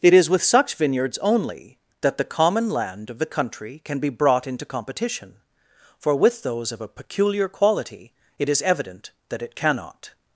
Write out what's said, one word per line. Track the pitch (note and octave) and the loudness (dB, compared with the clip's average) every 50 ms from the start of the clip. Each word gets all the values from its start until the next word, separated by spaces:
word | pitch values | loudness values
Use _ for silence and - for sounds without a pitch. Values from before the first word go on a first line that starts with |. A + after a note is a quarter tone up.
It | - F3 F3+ | 8 8 8
is | F#3 E3 D3 | 8 6 6
with | F#3 F3+ - | 0 0 2
such | - - B3+ C#4+ - - | 4 4 4 4 2 -2
vineyards | - D#3 C#3 C3 B2+ C3 C3 - - | -2 0 0 0 0 -2 -4 -4 -2
only, | - G3+ A#3 A#3 E3+ A2+ E2+ C#2 - - _ _ _ _ _ _ | 0 0 2 2 0 -4 -8 -10 -16 -20 _ _ _ _ _ _
that | - C#3 - | -2 -2 0
the | - C#3 | 0 -6
common | - - - D#3+ E3+ G3 A3 A#3 A3 | -4 0 2 2 2 2 0 -2 -2
land | E3 B2 A2 F#2+ F#2 G2+ G#2+ G2+ | -2 -4 -4 -6 -8 -12 -12 -12
of | A#2 A#2+ | -6 -6
the | D#3 | -6
country | D#3 - D3+ C3+ A2+ - - G#2+ A2 C3+ D#3 _ | -4 -2 -4 -4 -4 -6 -12 -14 -14 -14 -14 _
can | - C#3+ C#3 | -8 -6 -4
be | C3+ C#3+ | -4 -4
brought | B2 - D3 C#3+ B2+ B2+ - | -2 2 4 4 4 2 0
into | C3+ B2+ B2 C#3+ | -6 -8 -8 -10
competition; | - - B2 G#2+ - A#2 - A3 A#3+ - - - F#2 F#2+ _ _ _ _ _ _ _ _ _ _ _ _ _ | -8 -8 -8 -8 -8 -6 -6 -6 -6 -6 -8 -12 -16 -20 _ _ _ _ _ _ _ _ _ _ _ _ _
for | - D3+ C#3+ | 0 0 2
with | C#3 F3+ A#3+ A#3 - | 4 4 4 2 2
those | - C3 A#2 A#2 A#2 A2+ | -6 -6 -4 -4 -6 -6
of | A#2 G2+ | -8 -8
a | A2+ | -10
peculiar | G#2 _ - C#3 _ - - G3+ G3+ G3+ G3+ G3 | -12 _ -18 -16 _ -2 0 0 0 0 -2 -4
quality | F#3+ - - G3+ G#3+ G#3+ E3 A#2+ - G#2+ F#2+ - - _ _ _ _ _ _ | -4 0 2 4 4 4 2 -4 -8 -14 -18 -20 -20 _ _ _ _ _ _
it | C#3+ C#3+ | -2 0
is | D3 C3+ C#3+ | 0 0 2
evident | F#3 F3+ D3 B2+ F#2+ F#2 F#2 - - _ _ _ _ | 0 0 0 -2 -10 -12 -16 -20 -20 _ _ _ _
that | A#2+ A2 A#2+ | -8 -8 -8
it | A#2 _ | -10 _
cannot. | - - D#3 C#3+ A#2 E2+ D#2+ - _ - - _ _ _ _ _ | 0 0 0 0 0 -6 -12 -18 _ -20 -20 _ _ _ _ _